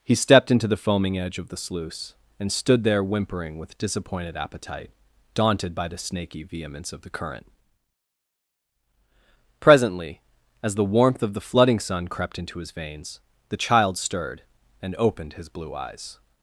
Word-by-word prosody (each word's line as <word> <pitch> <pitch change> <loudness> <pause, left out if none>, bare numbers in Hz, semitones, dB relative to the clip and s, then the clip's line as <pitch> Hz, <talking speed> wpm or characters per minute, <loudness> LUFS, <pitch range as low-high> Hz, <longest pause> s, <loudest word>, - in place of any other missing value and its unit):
He 120 - +3
stepped 130 +3 +7
into 115 -2 +3
the 110 0 0
foaming 95 -2 0
edge 90 0 -6
of 90 - -11
the - - -12
sluice, 85 -2 -8 0.3
and 100 -1 -4
stood 125 +3 +3
there 105 -3 +2
whimpering 90 -5 -5
with 90 +6 -15
disappointed 95 -5 -6
appetite, - - -10 0.4
daunted 100 -6 0
by 85 - -4
the 85 +1 -12
snaky 85 -4 -8
vehemence 75 -3 -11
of - - -15
the - - -18
current. - - -10 2.1
Presently, 115 - +5 0.4
as 110 -3 -2
the 105 -1 +1
warmth 125 +6 +3
of 115 -4 -2
the 110 - -7
flooding 125 -3 +4
sun 90 -3 -5
crept 90 0 -7
into 85 0 -10
his 85 - -11
veins, 75 -6 -12 0.3
the - - -6
child 105 -6 +3
stirred, - - -5 0.4
and 95 -1 -8
opened 90 -10 -1
his 85 -2 -14
blue 80 -1 -12
eyes. - - -11
95 Hz, 160 wpm, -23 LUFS, 85-110 Hz, 2.1 s, stepped